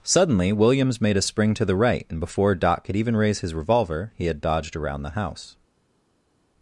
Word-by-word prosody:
Suddenly 110 - +3
Williams 125 +3 +3
made 105 -1 +1
a 95 - +2
spring 110 +2 +1
to 110 +1 -1
the 95 - +1
right, 120 +2 +1
and 80 - -8
before 100 +4 0
Doc 85 - 0
could - - -6
even 110 +2 0
raise 105 -1 +1
his 95 -4 -6
revolver, 95 +3 -1
he 85 - -4
had 80 -3 -4
dodged 80 -1 -3
around 70 -2 -6
the 75 - -8
house. - - -8
100 Hz, 200 wpm, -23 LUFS, 80-110 Hz, -, Suddenly